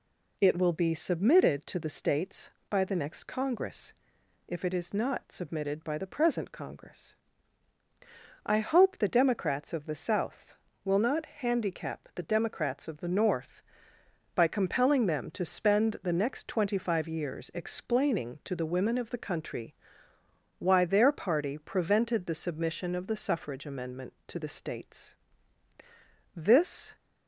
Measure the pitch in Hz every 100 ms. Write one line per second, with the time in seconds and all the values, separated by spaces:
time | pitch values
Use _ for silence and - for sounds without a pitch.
0 | _ _ _ _ 190 175 180 165 165 165
1 | - 170 202 359 233 143 - 165 156 -
2 | - 147 185 - - _ _ 196 190 185
3 | 147 - - - 269 247 104 - - _
4 | _ _ _ _ - 175 180 180 165 202
5 | 247 254 _ - 165 156 147 156 160 151
6 | 185 - 320 226 123 - 139 - - -
7 | - _ _ _ _ _ _ _ _ _
8 | - - - - - 214 208 339 381 -
9 | 196 233 269 233 160 143 - 160 147 151
10 | - 208 117 - - - _ _ 190 196
11 | 226 302 - - 240 240 214 - 151 -
12 | - - 165 220 220 - 147 - - 151
13 | 170 185 220 127 - - _ - - _
14 | _ _ _ - 165 - 185 - 262 285
15 | 208 147 156 - 175 - 214 208 220 -
16 | 180 170 233 - - - 202 196 - 165
17 | 156 160 147 - - 175 - - - 240
18 | 285 196 117 135 - 165 160 180 208 240
19 | 226 240 - 165 - 127 113 _ - -
20 | - _ _ _ _ _ 175 185 175 196
21 | 247 294 - 156 143 147 - 190 165 214
22 | 233 226 175 160 - 156 165 - 180 180
23 | 190 214 - 165 - 135 147 139 127 127
24 | 131 _ - 165 151 - - 120 - -
25 | - _ _ _ _ _ _ - - -
26 | - _ _ 170 160 262 359 - - -
27 | _ _